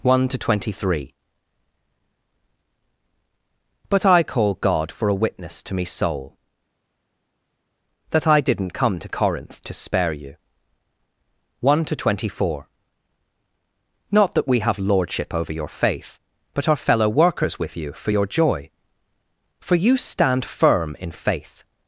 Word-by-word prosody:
One 130 0 +3
to 130 - -1
twenty 105 -3 -2
three 85 -9 -3 2.7
But 195 -1 +1
I 180 -4 +7
call 105 -9 0
God 80 -1 -1
for 105 - -2
a 100 - +2
witness 90 -5 -2
to 95 - -5
me 90 -1 -2
soul, 70 -6 -1 1.7
that 160 0 +1
I 150 -1 +6
didn't 100 -10 -2
come 115 -9 0
to - - -10
Corinth - - -3
to - - -4
spare 85 -4 +1
you. 70 -1 -13 1.2
One 145 +5 +3
to 155 - -3
twenty 105 0 -2
four 75 -7 -3 1.4
Not 210 -2 +4
that - - 0
we 125 -3 +3
have 110 -3 -1
lordship 95 -3 -1
over 80 -1 -3
your 75 -2 -6
faith, - - -3 0.4
but 140 - -1
are 150 -2 +1
fellow 110 -2 +3
workers 160 +4 +2
with 80 -1 -6
you 75 -3 -6
for 105 - -4
your 100 -1 +1
joy. 100 - 0 0.9
For 180 - +1
you 225 +10 +4
stand 130 - +3
firm 75 -2 +2
in 85 -2 -7
faith. - - -5
105 Hz, 135 wpm, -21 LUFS, 85-140 Hz, 2.7 s, I